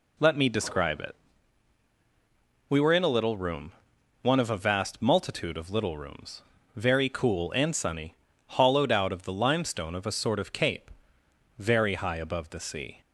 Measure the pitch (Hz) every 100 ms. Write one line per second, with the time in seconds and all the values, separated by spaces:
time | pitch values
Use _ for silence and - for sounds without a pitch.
0 | _ _ 156 151 135 110 - 95 85 76
1 | - - _ _ _ _ _ _ _ _
2 | _ _ _ _ _ _ _ 143 151 170
3 | 180 117 110 104 90 80 76 - _ _
4 | _ _ 123 131 117 104 104 101 95 -
5 | 113 175 - - 85 80 82 107 101 76
6 | 71 - - - _ _ _ 104 117 131
7 | 135 - 127 92 87 123 156 156 87 80
8 | 78 _ _ _ _ - 131 139 135 110
9 | 95 92 - 95 123 160 165 - 80 90
10 | 104 - 120 104 95 - 147 - - -
11 | _ _ _ _ _ - 101 117 107 90
12 | 95 82 80 87 80 80 - 78 67 -
13 | _